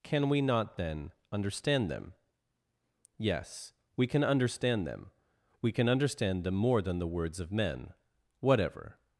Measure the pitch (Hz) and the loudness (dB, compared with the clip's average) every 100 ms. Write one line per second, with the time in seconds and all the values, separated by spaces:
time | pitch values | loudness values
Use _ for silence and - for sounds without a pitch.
0 | - 151 143 143 135 117 101 - 85 76 | -2 0 4 4 4 2 0 -4 -4 -4
1 | 78 _ _ 104 101 - - 139 95 57 | -8 _ _ -4 -2 -2 0 2 0 -4
2 | 50 - _ _ _ _ _ _ _ _ | -10 -18 _ _ _ _ _ _ _ _
3 | _ - 107 82 - - - _ _ - | _ -4 -2 -2 -6 -16 -18 _ _ -2
4 | 127 147 135 139 123 - 123 113 78 50 | 2 2 2 2 2 0 0 0 -2 -8
5 | 69 _ _ _ _ _ 117 117 117 131 | -14 _ _ _ _ _ -2 2 2 4
6 | 139 - 104 92 87 95 117 120 92 87 | 0 0 0 0 0 0 2 2 0 -2
7 | 85 85 82 82 85 107 95 64 64 - | -2 -2 -4 -6 -6 -2 -2 -4 -10 -18
8 | _ _ _ _ 127 123 82 - 50 - | _ _ _ _ 2 4 2 -4 -18 -20
9 | _ | _